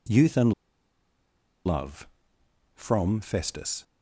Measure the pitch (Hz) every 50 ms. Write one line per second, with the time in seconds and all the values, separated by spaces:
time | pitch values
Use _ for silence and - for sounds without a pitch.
0 | _ - 104 123 156 160 - 135 120 117 104 _ _ _ _ _ _ _ _ _
1 | _ _ _ _ _ _ _ _ _ _ _ _ _ 92 82 69 69 69 69 -
2 | - - _ _ _ _ _ _ _ _ _ _ _ _ _ - - - 117 104
3 | 87 92 110 110 101 - - 92 - - - 76 - - - - - _ _ _